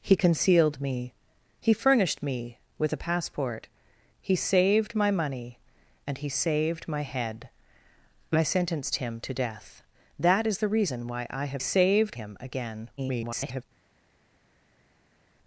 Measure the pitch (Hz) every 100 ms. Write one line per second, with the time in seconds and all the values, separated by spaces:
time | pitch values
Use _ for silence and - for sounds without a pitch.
0 | - 190 175 160 - 170 156 139 139 127
1 | 123 _ _ _ _ _ - 214 269 262
2 | 185 - 147 127 120 - _ _ 151 143
3 | - 175 - - 131 113 - _ _ _
4 | _ _ - 185 - 185 185 208 208 214
5 | 208 196 147 131 120 - _ _ _ _
6 | - 135 147 - 165 151 156 165 - 151
7 | 139 135 117 113 - _ _ _ _ _
8 | _ _ _ 160 156 185 175 160 - -
9 | 120 117 - 131 120 107 - - _ _
10 | _ - 165 196 220 196 208 220 196 123
11 | 120 120 123 - 143 135 - 190 180 208
12 | 214 - 104 104 131 131 117 110 113 -
13 | 131 127 117 117 120 127 - _ _ _
14 | _ _ _ _ _ _ _ _ _ _
15 | _ _ _ _